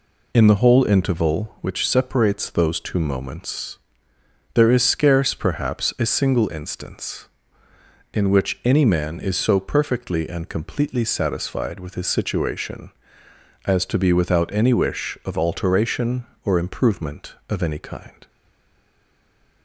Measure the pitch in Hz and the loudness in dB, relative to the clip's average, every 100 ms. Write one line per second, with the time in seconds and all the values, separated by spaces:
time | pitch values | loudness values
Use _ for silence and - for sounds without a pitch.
0 | _ _ _ 120 110 101 120 127 - 98 | _ _ _ 6 6 6 6 6 6 2
1 | 90 85 80 82 107 - 95 - - 127 | 2 0 0 0 -4 -6 -8 -4 -2 -2
2 | 127 127 107 98 - - 82 85 - 90 | 0 2 2 0 -4 0 0 0 -4 -2
3 | 78 65 65 - - - - - _ _ | -2 -4 -8 -10 -12 -12 -12 -16 _ _
4 | _ _ _ _ _ - 113 123 - - | _ _ _ _ _ 4 6 4 2 2
5 | 147 135 135 - 95 82 67 - - - | 2 4 0 -2 -4 -2 -6 -4 -8 -4
6 | 113 - 135 123 110 78 78 - - - | -4 0 2 2 0 -4 -10 -12 -12 -12
7 | - - - _ _ _ _ _ _ _ | -14 -14 -20 _ _ _ _ _ _ _
8 | _ 110 101 98 - - 123 143 135 82 | _ -2 4 2 2 -2 2 4 4 2
9 | 76 85 95 92 - 98 - 143 143 123 | -2 -6 -4 -2 0 0 2 -2 0 -4
10 | - 85 78 85 80 82 78 - 147 127 | -2 -4 -2 -6 -6 -8 -6 -4 -2 -2
11 | 110 - 78 69 - - 62 85 90 - | -4 -2 -4 -4 -8 -6 -6 -8 -10 -8
12 | 92 - 98 87 69 - - - - _ | -4 -2 -2 -2 -2 -4 -8 -10 -14 _
13 | _ _ - _ _ _ - 92 - 95 | _ _ -20 _ _ _ 0 0 0 0
14 | 92 87 87 87 85 104 120 110 69 - | 2 2 2 0 0 0 2 2 0 -2
15 | - - - 90 82 - 92 95 117 - | -10 -10 -6 -2 -2 0 0 2 0 -2
16 | 117 123 - _ - 90 87 - 123 101 | -4 -4 -8 _ 0 0 -2 0 0 0
17 | 76 76 - - - 95 85 76 - - | -6 -8 -18 -20 -8 -4 -2 -4 -10 -14
18 | - _ - _ _ _ _ _ _ _ | -14 _ -20 _ _ _ _ _ _ _
19 | _ _ _ _ _ _ | _ _ _ _ _ _